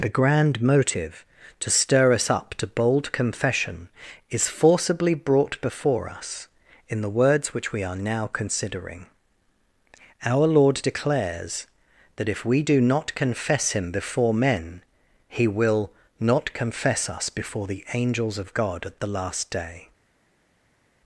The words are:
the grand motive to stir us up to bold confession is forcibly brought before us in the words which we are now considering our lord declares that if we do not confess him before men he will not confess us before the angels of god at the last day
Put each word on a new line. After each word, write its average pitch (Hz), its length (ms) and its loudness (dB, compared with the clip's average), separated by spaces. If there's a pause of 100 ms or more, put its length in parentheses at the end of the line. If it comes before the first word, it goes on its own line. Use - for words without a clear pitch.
the 107 160 -2
grand 139 460 4
motive 123 600 0 (360)
to - 100 -8
stir 131 420 4
us 117 200 2
up - 260 -2
to - 80 -4
bold 120 460 0
confession 110 760 -2 (440)
is - 160 -2
forcibly 170 680 2
brought 139 480 0
before 117 480 -2
us - 380 -12 (420)
in 110 120 -4
the 104 140 -4
words 139 380 2
which - 180 -6
we 104 120 -4
are 92 140 -6
now 107 300 -2
considering 90 800 -6 (1200)
our 135 220 4
lord 139 360 6
declares 92 840 -4 (480)
that 107 140 -2
if - 160 -4
we 127 180 2
do 151 160 4
not 127 340 2
confess - 600 -2
him 90 180 -2
before 113 420 0
men 92 500 0 (440)
he 117 220 0
will 107 420 0 (260)
not 117 360 0
confess - 560 -2
us - 200 -8
before 107 380 -6
the 98 160 -6 (100)
angels 117 440 -2
of 95 160 -10
god 95 320 -4
at - 160 -12
the 101 120 -4
last 92 360 -6
day 85 380 -8 (1200)